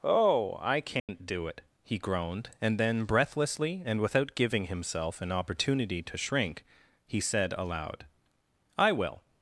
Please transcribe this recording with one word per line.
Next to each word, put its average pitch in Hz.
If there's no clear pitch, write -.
Oh, 147
I 131
can't 95
do 87
it," 80
he 107
groaned, 92
and 110
then 113
breathlessly 147
and 110
without 135
giving 110
himself 85
an 90
opportunity 95
to -
shrink, 104
he 107
said 95
aloud, 85
"I 214
will." 92